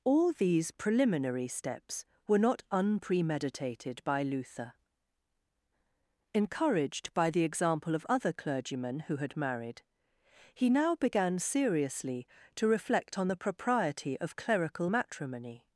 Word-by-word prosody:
All 310 +7 +5
these 175 - +2
preliminary 155 - +1
steps 125 - -6 0.2
were 210 0 +6
not 240 +4 +3
unpremeditated 155 - -1
by 140 -2 +1
Luther. 130 -3 -5 1.6
Encouraged 210 - +1
by 170 -2 +3
the 170 +1 +3
example 160 0 +1
of 160 -1 -1
other 245 -9 +2
clergymen 130 -2 -4
who 155 -1 -4
had 145 +2 -6
married, 125 -4 -4 0.7
he 250 -1 +3
now 310 +6 +4
began 205 - +2
seriously 145 - 0 0.3
to 220 - +2
reflect 220 -3 +1
on 190 0 +1
the 190 -1 0
propriety 180 - -1
of 170 -2 -6
clerical 175 -5 0
matrimony. 125 - -3
165 Hz, 120 wpm, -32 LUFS, 135-215 Hz, 1.6 s, were